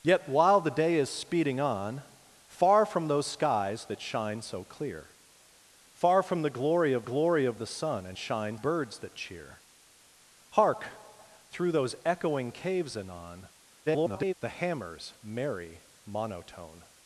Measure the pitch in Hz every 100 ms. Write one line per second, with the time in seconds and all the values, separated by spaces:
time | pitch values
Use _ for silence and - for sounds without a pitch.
0 | 147 180 - 135 175 202 160 135 160 165
1 | 135 - - 175 151 131 143 104 101 131
2 | - - - - - - 180 208 214 175
3 | 156 147 135 - 151 110 98 110 - 110
4 | - 123 107 110 110 95 95 - 143 80
5 | - - - - - - - - - -
6 | 175 185 185 175 151 120 143 175 156 127
7 | 110 131 165 165 131 110 110 - 160 113
8 | 92 95 - 117 107 113 127 165 127 -
9 | 98 - - 87 71 85 - - - -
10 | - - - - - - 202 - - -
11 | - - - - - - 175 160 127 -
12 | 165 175 170 143 123 - 175 185 151 113
13 | 95 87 85 87 95 - - - - 156
14 | 170 196 190 180 180 - 180 156 90 80
15 | - - 107 113 139 101 85 82 - -
16 | - 104 110 90 - - 80 85 85 _